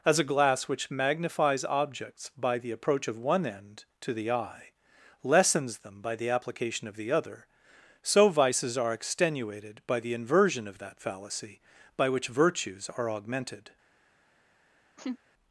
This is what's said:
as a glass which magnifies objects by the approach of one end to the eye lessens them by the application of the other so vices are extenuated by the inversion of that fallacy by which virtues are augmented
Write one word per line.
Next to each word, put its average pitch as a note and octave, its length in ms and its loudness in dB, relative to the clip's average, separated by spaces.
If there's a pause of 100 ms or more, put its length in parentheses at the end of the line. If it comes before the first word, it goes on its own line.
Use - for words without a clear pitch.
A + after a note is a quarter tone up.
as D#3 140 4
a D#3+ 60 2
glass C#3 440 4
which - 220 -4
magnifies C#3+ 720 0
objects C#3 720 -4
by B2 220 0
the A#2+ 140 -6
approach C#3 360 0
of A2+ 120 -6
one D#3 260 0
end G#2 400 -10 (160)
to C3 120 -4
the A2 180 -2
eye A#2 380 -4 (540)
lessens C#3+ 560 4
them G2+ 220 -18
by A2+ 140 -4
the A#2 140 -4
application A#2+ 580 -2
of G2+ 80 -12
the A2 160 -6
other C#3+ 340 -2 (560)
so G#3 280 6
vices C3 500 2
are A#2 140 0
extenuated A2 920 -2
by B2 140 0
the A#2 160 -4
inversion C3 520 2
of F#2+ 120 -14
that G2 200 -14
fallacy G2+ 600 -10 (360)
by C3+ 120 2
which C3 200 -2
virtues A#2+ 680 0
are A#2+ 120 -2
augmented A2 640 -8 (1800)